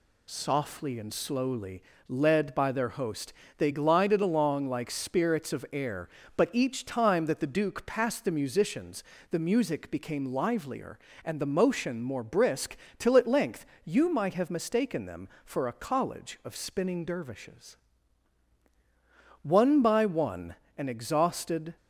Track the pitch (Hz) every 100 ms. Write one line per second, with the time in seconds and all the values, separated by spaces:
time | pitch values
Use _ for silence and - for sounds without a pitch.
0 | _ _ - - - 139 143 - 151 117
1 | 107 - - 139 131 123 95 92 _ _
2 | - 127 151 156 143 143 135 131 123 143
3 | 120 107 - - - _ 151 143 151 170
4 | 202 202 196 156 147 143 135 123 120 -
5 | - 175 170 156 - 143 - 139 131 95
6 | 87 - - - 170 240 262 254 - -
7 | 226 175 160 156 151 147 202 - - -
8 | 226 - 202 156 139 127 202 127 87 95
9 | - - - 175 165 226 180 151 - 156
10 | - 147 135 131 185 240 139 113 92 85
11 | - - - 151 143 147 262 - 156 117
12 | 123 135 113 175 240 135 - - - -
13 | 233 254 226 277 147 - - - - 190
14 | 349 285 196 175 175 165 - 240 262 139
15 | 92 85 95 - - 170 123 - - 262
16 | 170 - - - - - - - 185 175
17 | 165 180 139 - - - - - _ _
18 | _ _ _ _ _ _ _ _ _ _
19 | _ _ - - 143 185 254 294 226 220
20 | 220 160 135 90 85 - _ - 139 117
21 | 113 151 170 - - 165 160 -